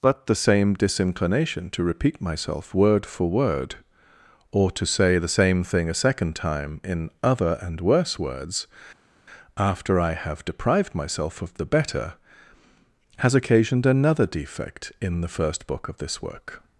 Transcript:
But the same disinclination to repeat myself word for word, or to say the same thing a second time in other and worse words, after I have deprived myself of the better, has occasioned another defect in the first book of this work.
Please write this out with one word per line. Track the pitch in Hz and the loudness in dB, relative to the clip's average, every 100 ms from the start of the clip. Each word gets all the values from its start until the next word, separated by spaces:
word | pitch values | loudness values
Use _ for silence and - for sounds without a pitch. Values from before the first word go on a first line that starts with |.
But | 131 131 | 2 0
the | - | 0
same | 107 - 101 101 | 2 4 4 4
disinclination | 98 101 - 92 87 87 117 160 - 87 | 2 0 2 0 0 0 0 0 -4 -8
to | - | -2
repeat | 87 - 143 - | -2 2 0 0
myself | 90 78 - 76 - | -6 -4 -4 -6 -2
word | 95 104 104 | 4 6 4
for | - - 87 | 0 -2 0
word, | 101 131 71 65 - - _ _ _ - _ _ | 2 2 0 -4 -10 -18 _ _ _ -20 _ _
or | 101 95 | 2 2
to | - | 2
say | 92 - 95 90 | -2 2 4 4
the | 85 | 2
same | - 92 92 | 4 4 4
thing | 90 90 82 | 2 0 0
a | 82 | 0
second | 131 135 85 | 0 0 -4
time | 78 82 76 71 76 | -2 -4 -4 -6 -10
in | 95 85 80 _ | -6 -6 -6 _
other | 120 127 85 82 | 0 2 0 0
and | 90 82 | -4 -2
worse | 90 156 175 - | 2 2 0 -4
words, | 71 65 78 - - - - - _ _ - - - - | -6 -6 -8 -8 -10 -20 -20 -20 _ _ -20 -20 -14 -2
after | 98 101 - 92 | 0 0 0 2
I | 85 | 2
have | 80 82 73 | -2 -6 -6
deprived | - - 120 180 190 | -8 -4 0 0 0
myself | 82 71 - 80 - | -6 -6 -4 -6 -6
of | 87 | -12
the | - - | -8 0
better, | 151 147 73 78 - _ - - _ _ _ _ _ _ - | 0 0 -6 -6 -12 _ -20 -20 _ _ _ _ _ _ -2
has | 127 | 2
occasioned | 131 - 113 110 127 127 | 2 4 4 4 2 2
another | 135 147 156 110 | 4 4 2 0
defect | 80 67 - - - - _ | -2 -8 -10 -10 -10 -16 _
in | 92 85 | -4 -4
the | 85 | -4
first | - 78 - - | -2 -4 -4 -8
book | 67 - | -8 -8
of | - | -10
this | 69 - | -10 -8
work. | - - - - _ | -10 -12 -16 -20 _